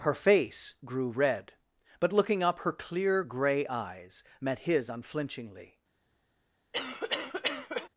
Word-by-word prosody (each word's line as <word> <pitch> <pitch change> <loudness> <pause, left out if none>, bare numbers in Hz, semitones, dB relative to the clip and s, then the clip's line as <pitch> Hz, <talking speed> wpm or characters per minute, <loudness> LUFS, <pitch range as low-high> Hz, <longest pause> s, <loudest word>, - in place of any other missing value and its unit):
Her 150 -3 +2
face 420 - +4
grew 130 -1 -3
red, 135 +4 +1 0.5
but 175 +1 +2
looking 205 -1 +3
up 175 0 +2
her 175 - 0
clear 190 +3 0
gray 140 -1 +1
eyes 105 -7 -5 0.2
met 135 -1 -2
his 130 -8 +2
unflinchingly. 120 -3 -7
145 Hz, 105 wpm, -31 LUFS, 125-185 Hz, 0.5 s, face